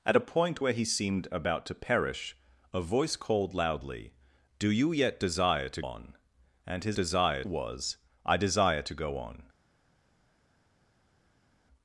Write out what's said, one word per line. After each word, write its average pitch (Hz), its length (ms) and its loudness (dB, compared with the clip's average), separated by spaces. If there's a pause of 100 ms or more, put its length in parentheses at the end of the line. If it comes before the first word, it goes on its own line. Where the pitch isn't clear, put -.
At 110 120 2
a - 120 4
point 165 360 0
where 131 100 2
he 113 140 0
seemed 98 440 0
about 85 360 -2
to - 80 -8
perish 78 640 -2 (340)
a 92 80 -2
voice 117 380 0
called 98 360 0
loudly, 67 600 -2 (440)
"Do 104 140 2
you 139 220 4
yet 135 260 0
desire 85 480 2
to - 140 -6
on?" 60 340 -10 (500)
And 90 200 -6
his 107 120 -2
desire 87 480 2
was, 65 560 -6 (280)
"I 90 120 4
desire 92 440 2
to 73 120 -8
go 71 240 -4
on." 58 260 -10 (2500)